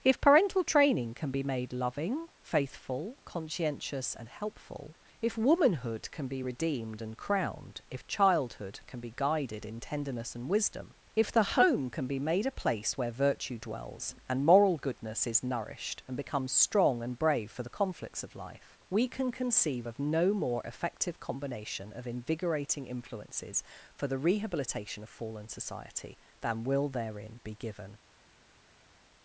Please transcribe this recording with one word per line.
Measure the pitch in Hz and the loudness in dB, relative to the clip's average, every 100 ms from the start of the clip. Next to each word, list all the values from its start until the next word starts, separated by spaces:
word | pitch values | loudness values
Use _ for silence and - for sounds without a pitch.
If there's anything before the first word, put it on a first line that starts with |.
If | 262 262 | 4 6
parental | 294 294 392 381 | 8 8 8 2
training | - - 285 180 117 | 4 6 6 4 -2
can | 113 143 | -4 -2
be | 135 | 0
made | 139 131 127 | 0 -2 -2
loving, | 123 123 143 170 285 330 _ | -2 -2 0 -2 -2 -6 _
faithful, | - 160 139 - - 131 185 269 | 0 0 0 -6 -6 -4 -6 -10
conscientious, | - 170 160 - 160 147 - 135 127 - | -8 -8 -6 -2 -2 -2 -6 -4 -4 -8
and | 117 | -12
helpful, | - 214 - - - - - - - | -8 -8 -8 -12 -12 -12 -16 -20 -4
if | 226 226 | -2 2
womanhood | 226 339 294 151 117 110 - | 4 6 4 4 -2 -6 -8
can | - 135 | -6 -4
be | 135 | -4
redeemed | 127 123 165 135 113 110 | -4 -2 0 0 -4 -6
and | 110 110 | -8 -8
crowned, | - 202 147 - 98 - - | -2 0 0 -4 -12 -14 -10
if | 131 - | -12 -8
childhood | - 196 170 127 - 98 - - | 4 6 6 2 -6 -10 -10 -10
can | 120 | -8
be | 117 117 | -8 -2
guided | 143 156 135 107 | 0 2 -2 -6
in | 107 113 | -6 -8
tenderness | - 147 143 120 117 120 | -4 -4 -2 -4 -6 -6
and | 127 | 0
wisdom, | 208 208 - - - _ - | 0 0 -4 -12 -18 _ 0
if | 226 | 4
the | 233 | 4
home | 196 - 370 220 127 | 4 6 6 6 0
can | - 131 | -2 -2
be | 139 | 0
made | 147 180 247 | 2 2 0
a | |
place | - 151 110 110 - | 0 0 0 -2 -2
where | 120 | -4
virtue | 117 139 - - 117 | 2 2 2 -4 -6
dwells, | 113 113 117 - - - - | -6 -6 -8 -8 -10 -10 -2
and | 131 | 2
moral | 143 190 202 165 | 8 8 8 2
goodness | 143 120 113 110 123 | -2 -4 -6 -4 0
is | 113 | 0
nourished | 127 123 104 - - - - | 0 -2 -4 -8 -10 -10 -6
and | 127 | -6
becomes | - 143 131 | -2 -2 2
strong | - - 208 165 120 | 2 4 6 4 4
and | 120 120 | -2 0
brave | 160 139 104 | 2 2 -2
for | - | -6
the | 113 - | -8 -2
conflicts | 196 175 - - | -2 -2 -8 -8
of | 95 - | -10 -10
life, | 92 - - - _ | -12 -12 -20 -20 _
we | 196 247 | 2 2
can | - 262 | 0 -2
conceive | - 254 - 160 127 120 | -2 0 2 2 -2 -4
of | 113 | -4
no | 147 160 180 | 0 4 4
more | 208 139 120 - | 2 0 -2 -4
effective | - 170 - - - | -6 -6 -4 -6 -6
combination | - 135 139 113 107 - 104 117 | -8 -6 -6 -6 -8 -10 -8 -8
of | 120 | -6
invigorating | 120 120 160 180 151 143 - | -6 -4 -2 0 -2 -2 -6
influences | 131 123 - 110 - - - 101 - - - | -4 -6 -6 -10 -8 -10 -6 -6 -8 -20 -20
for | - 135 | -6 -2
the | 131 | 2
rehabilitation | 151 208 202 156 131 120 104 - | 2 2 0 -2 -2 -6 -8 -10
of | 107 | -12
fallen | - 110 110 104 | -8 -8 -8 -10
society | - - 104 - - 110 - - _ | -10 -8 -8 -8 -10 -10 -16 -20 _
than | 123 113 | -2 0
will | 120 139 143 | 2 2 2
therein | 131 113 104 107 113 | -2 -4 -6 -10 -12
be | 110 | -12
given. | 107 113 104 98 107 _ _ _ _ _ _ _ _ _ _ _ _ | -8 -8 -8 -12 -14 _ _ _ _ _ _ _ _ _ _ _ _